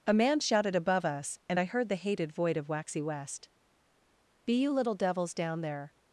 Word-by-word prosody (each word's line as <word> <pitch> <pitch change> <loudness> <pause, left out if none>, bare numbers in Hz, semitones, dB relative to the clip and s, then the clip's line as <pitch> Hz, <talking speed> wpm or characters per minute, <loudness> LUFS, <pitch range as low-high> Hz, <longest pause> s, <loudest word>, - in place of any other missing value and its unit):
A 210 - +6
man 260 +7 +5
shouted 210 -8 +3
above 185 +1 +2
us 145 -3 -3
and 180 0 +2
I 180 - +4
heard 245 +5 -1
the 200 - 0
hated 185 -4 -2
void 165 0 0
of 155 0 -4
Waxy 155 +1 -4
West. 145 -2 -6 1.0
"Be 240 0 +3
you 280 +2 +2
little 255 -5 +1
devils 180 -3 -1
down 165 -2 -3
there?" 145 -2 -7
180 Hz, 195 wpm, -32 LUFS, 160-210 Hz, 1.0 s, A